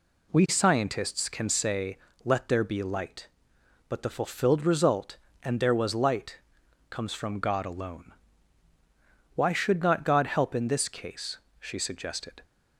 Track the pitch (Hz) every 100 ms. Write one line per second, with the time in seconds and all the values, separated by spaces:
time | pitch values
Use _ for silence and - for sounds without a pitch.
0 | _ _ _ 151 185 - 190 135 101 -
1 | 98 - - - 107 - 113 98 95 -
2 | _ _ 123 127 - 120 104 101 95 95
3 | 87 - - _ _ _ _ _ _ 120
4 | 117 - 110 - 127 151 156 160 156 101
5 | - - _ _ 131 120 123 120 110 110
6 | 135 117 - - _ _ _ _ _ -
7 | 110 - 110 101 104 98 95 87 95 82
8 | - - _ _ _ _ _ _ _ _
9 | _ _ _ - 156 175 - 180 180 165
10 | - 147 - - 131 123 117 139 - -
11 | 87 - - - _ _ - 95 - 90
12 | 87 - - - - _ _